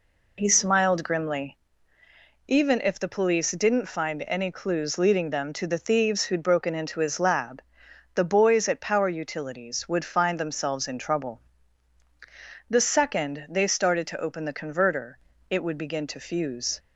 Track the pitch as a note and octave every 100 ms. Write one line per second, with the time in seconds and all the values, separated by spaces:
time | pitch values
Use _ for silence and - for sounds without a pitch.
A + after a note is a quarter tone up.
0 | _ _ _ - G3+ - F#3+ F#3+ F#3+ F3
1 | E3 E3 D#3 C#3+ C#3 _ _ _ _ _
2 | _ - _ _ - C#4 C#4+ A#3+ G3 -
3 | F#3 - F#3 E3+ D#3 F3 G#3+ B3 G3 F3+
4 | D#3 D3+ - F#3 F#3+ - G3 E3+ D3+ -
5 | F#3 F#3+ D#3+ C#3+ C#3+ D3+ E3+ E3 - A3+
6 | A3 G#3 - F3 F3 F3 F3 D#3+ D#3 -
7 | D#3 - F3+ D#3 A#2+ C3 _ _ - -
8 | _ - F3 G3+ A3 A3+ G#3 D#3+ - G#3
9 | G3 E3 D#3 E3 C3+ B2 A#2+ A#2+ - E3+
10 | E3 F3 F3 E3+ D#3 - D3 C3+ C3+ B2+
11 | - D3+ C3 A2+ _ _ _ _ _ _
12 | _ _ - - - - _ A#3+ A#3+ -
13 | C#4+ F3+ C#3+ C#3+ D3+ F3 G3 - F3+ F3
14 | E3 - D#3+ D#3+ D3+ C#3 D#3 D3+ F#3+ D3+
15 | A#2+ C3+ _ _ _ F#3 E3 D3+ D3+ D#3
16 | D3 C#3 - F3 D3+ A#2+ - - _